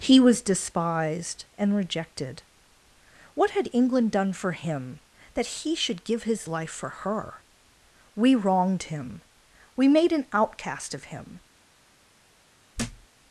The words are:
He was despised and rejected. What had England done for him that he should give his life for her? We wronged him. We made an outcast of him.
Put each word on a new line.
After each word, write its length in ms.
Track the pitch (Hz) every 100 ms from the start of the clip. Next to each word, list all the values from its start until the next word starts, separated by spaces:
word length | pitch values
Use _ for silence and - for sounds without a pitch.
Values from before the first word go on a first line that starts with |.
He 180 | - 262
was 220 | 247 240
despised 1040 | - 185 - 180 170 165 156 165 165 - - -
and 160 | 208
rejected. 680 | 202 180 160 165 - 135 156 _ _ _ _ _ _ _ - -
What 160 | - 403
had 180 | 403 -
England 380 | 240 254 262 226
done 240 | 202 196
for 200 | 180 190
him 460 | 165 165 147 127 160 _ _ -
that 260 | - 233 -
he 140 | 302
should 280 | 320 - 180
give 200 | - 233
his 260 | 214 220 160
life 240 | 165 160
for 180 | - 135
her? 540 | - 190 214 - - _ _ _ _ _ _ _
We 180 | - 247 254
wronged 460 | 196 185 185 185
him. 400 | - 151 127 104 _ _ _ _ -
We 140 | - 269
made 240 | 302 339
an 140 | 320 262
outcast 600 | 214 226 - - 139 -
of 100 | 143
him. 360 | - 156 - 180 _ _ _ _ _ _ _ _ _ _ _ _ _ - - - - _ _